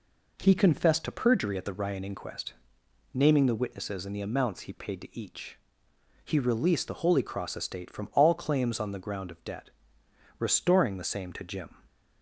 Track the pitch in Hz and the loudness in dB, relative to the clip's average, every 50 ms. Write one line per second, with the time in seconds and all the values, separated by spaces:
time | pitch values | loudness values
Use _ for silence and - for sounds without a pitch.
0 | _ _ _ _ _ _ _ - - 196 190 - 202 180 147 - - 165 156 - | _ _ _ _ _ _ _ 2 4 4 6 6 6 4 4 6 4 2 2 2
1 | - - - - - 240 254 196 - 101 98 92 - 101 92 98 101 101 98 95 | -2 -6 -8 0 2 2 2 4 2 -2 -2 -4 -4 -6 -4 -2 -4 -2 -2 -4
2 | 95 98 101 - - - - - - - - _ _ _ _ _ _ _ _ _ | -6 -6 -8 -8 -10 -10 -10 -10 -12 -12 -14 _ _ _ _ _ _ _ _ _
3 | _ _ - 127 139 151 151 147 139 127 117 110 123 - - 107 - - 101 92 | _ _ 0 4 4 6 6 6 6 4 2 2 -2 -4 -4 -10 -6 -6 -6 -6
4 | 92 98 101 104 101 101 117 135 131 110 92 - - - - _ - - 98 87 | -6 -6 -6 -4 -4 -2 -2 -2 -2 -2 -4 -6 -12 -12 -12 _ -6 -8 -6 -8
5 | - - - 127 107 90 _ - - - - _ _ _ _ _ _ _ _ _ | -8 -12 -10 -10 -10 -10 _ -14 -14 -14 -16 _ _ _ _ _ _ _ _ _
6 | _ _ _ _ _ - - 147 120 123 117 110 131 180 175 - - - 101 - | _ _ _ _ _ -2 0 2 2 2 0 2 2 2 2 2 -2 -6 -6 0
7 | - 170 180 143 - - - 101 90 - - - - - - 90 92 - - - | 2 2 4 2 2 0 -4 -6 -6 -4 -6 -8 -8 -6 -8 -8 -10 -10 -8 -8
8 | 139 - _ 131 147 165 165 - - - 147 135 127 120 113 - 110 101 101 95 | -8 0 _ 6 6 6 4 2 -2 -2 0 2 0 0 0 -2 -4 -4 -4 -6
9 | 92 104 101 98 95 87 87 _ _ - 90 85 _ - _ _ _ _ _ _ | -6 -6 -6 -6 -6 -8 -12 _ _ -10 -10 -10 _ -20 _ _ _ _ _ _
10 | _ _ _ _ _ - _ _ 123 107 - - - 170 180 190 151 107 95 92 | _ _ _ _ _ -20 _ _ -2 0 0 0 2 4 4 4 4 2 -2 -6
11 | 90 - - 104 92 90 87 - - - - 95 82 - - - _ _ _ _ | -6 -6 -6 -6 -6 -8 -10 -10 -10 -8 -8 -8 -8 -10 -16 -20 _ _ _ _
12 | _ _ _ _ | _ _ _ _